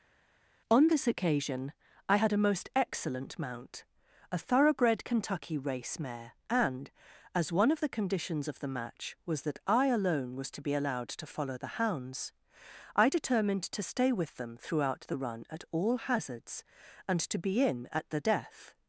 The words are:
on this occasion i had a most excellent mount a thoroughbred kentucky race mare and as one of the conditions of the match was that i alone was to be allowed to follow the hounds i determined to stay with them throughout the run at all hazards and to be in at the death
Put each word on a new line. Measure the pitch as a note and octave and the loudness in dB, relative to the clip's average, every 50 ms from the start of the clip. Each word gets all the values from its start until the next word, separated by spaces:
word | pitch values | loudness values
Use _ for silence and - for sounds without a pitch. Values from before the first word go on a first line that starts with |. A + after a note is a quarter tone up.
| _ _ _ _ _ _ _ _ _ _ _ _ _ _ | _ _ _ _ _ _ _ _ _ _ _ _ _ _
on | A3+ B3+ D4+ D#4+ | 6 8 8 8
this | E4 C#4 - | 6 4 2
occasion | A#3+ A3 - F#3 E3+ D3+ C#3+ - - C3 B2+ C3 C#3+ - _ _ _ _ - _ - | 0 0 2 2 2 2 2 0 -2 -4 -4 -6 -8 -10 _ _ _ _ -14 _ 0
i | G3 | 2
had | G3+ G#3+ G#3 | 4 4 2
a | G#3 | 2
most | G#3 G#3 G#3 G3+ - - - _ | 2 2 2 2 0 -4 -2 _
excellent | C4 - _ - - - D3+ B2+ B2+ C3+ - - - | -2 0 _ -4 -6 -4 -4 -4 -4 -6 -8 -6 -6
mount | D3+ B2+ B2 A#2+ B2 - - - - _ _ _ _ _ _ _ - _ | -6 -6 -6 -10 -12 -14 -16 -18 -20 _ _ _ _ _ _ _ -10 _
a | - E3 | -6 -6
thoroughbred | - - B3+ C4 D4 D4+ C#4+ - B3 A#3 A3+ - - | -2 2 4 6 6 4 4 4 4 4 4 0 -2
kentucky | - A#3+ A3+ - - G3+ - - - D#3+ C#3+ | 0 0 0 0 0 -4 -4 -4 -4 -4 -2
race | C3 C#3+ C3 B2+ A#2 - - - | -2 -2 -4 -4 -6 -8 -8 -6
mare | D3 C3 A#2+ A#2 A#2 A2+ - _ _ - | -6 -6 -6 -10 -12 -14 -18 _ _ -2
and | A#3 B3+ G#3+ C#3+ B2+ B2+ C#3 - _ _ - - - - - - _ | 2 2 2 2 0 -4 -8 -12 _ _ -20 -20 -20 -20 -20 -4 _
as | F3 D#3+ - | 0 0 2
one | E3+ F3 G#3+ C4 | 4 4 4 4
of | D#4+ - | 4 2
the | - C#4 | 0 -4
conditions | - - G#3 F3+ G3 F3 - - E3 D3+ C#3 D#3 | -2 -2 -2 0 -2 -2 -2 -2 -2 -2 -2 -4
of | C#3 - | -6 -6
the | - C3+ C3+ | -6 -4 -4
match | B2+ A#2 A#2 _ - - - - _ _ | -4 -6 -8 _ -12 -12 -12 -12 _ _
was | - D#3+ C#3 | -4 -4 -2
that | - D#3 C#3+ - _ | -2 -4 -6 -4 _
i | - G#3 B3 C#4 C#4 | 2 2 4 4 2
alone | B3 G#3+ F#3+ F#3 E3 C#3+ B2+ B2 B2 | 2 2 2 2 2 0 -2 -4 -6
was | C3 C3 - | -6 -8 -8
to | - - | -10 -6
be | C#3 C#3+ C#3+ | -4 -2 0
allowed | C#3+ C#3+ C#3+ C3 B2 A#2+ - | 0 0 0 -2 -2 -4 -6
to | - - D#3 | -8 -12 -12
follow | - - - D3 C3 C3 B2 | -8 -6 -4 -4 -4 -4 -6
the | - A#2 - | -8 -8 -4
hounds | - A3+ A3 F3 C3+ B2 B2+ B2+ - - - _ _ _ _ _ - - - - - - - - | -2 0 0 0 -2 -6 -8 -8 -10 -10 -12 _ _ _ _ _ -20 -20 -20 -20 -20 -20 -2 4
i | - G#3+ C4+ | 4 4 6
determined | - E4 - - C4 A3+ G#3 G3+ G3 G3 - | 4 0 0 2 2 2 4 2 0 -2 -4
to | - - - | -6 -6 -6
stay | F#3 - - - B3+ C4 | -6 -4 0 2 2 2
with | B3+ F#3+ E3 - _ | 2 2 -2 -4 _
them | - B2 A#2 A#2 A#2 | -8 -8 -8 -8 -12
throughout | - - E3+ D#3 C#3+ C3+ C3 - - | -6 -2 0 2 2 0 -2 -4 -4
the | - - C3 | -6 -4 -2
run | C3+ A#2+ A2+ A2+ - - | -2 -4 -4 -6 -8 -10
at | D#3 E3 - _ | -10 -12 -10 _
all | - D#3+ F#3 A3+ B3 | -2 0 2 2 0
hazards | A#3+ - - B3+ G#3 - - B2 A#2 _ - - - - _ _ - - - - - - - | 0 0 -2 -2 -2 -2 -6 -10 -10 _ -14 -14 -14 -16 _ _ -20 -20 -20 -20 -12 -4 -2
and | F#3 E3+ | 0 0
to | - - - F3 | 0 -2 -4 -2
be | - G3 F#3+ A3+ | 0 0 2 4
in | C#4 A3+ C3 A#2+ B2 - | 2 2 0 -2 -6 -4
at | - D#3 - _ | -4 -6 -4 _
the | - D3+ | -4 0
death | - A3 - A#3 - - - - - - _ _ _ | 2 2 2 2 0 -8 -18 -20 -20 -20 _ _ _